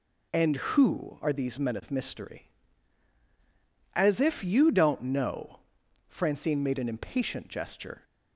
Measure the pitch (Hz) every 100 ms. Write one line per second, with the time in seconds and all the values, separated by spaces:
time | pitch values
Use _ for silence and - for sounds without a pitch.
0 | _ _ _ 165 165 139 - - 247 110
1 | - - 151 139 127 127 139 107 - 135
2 | - - 101 - _ _ _ _ _ _
3 | _ _ _ _ _ _ _ _ _ -
4 | 202 196 302 - 180 220 311 190 156 139
5 | 127 135 117 - - - _ _ _ _
6 | _ - 165 143 165 147 139 135 120 110
7 | - 254 - 120 - - 82 - - -
8 | _ _ _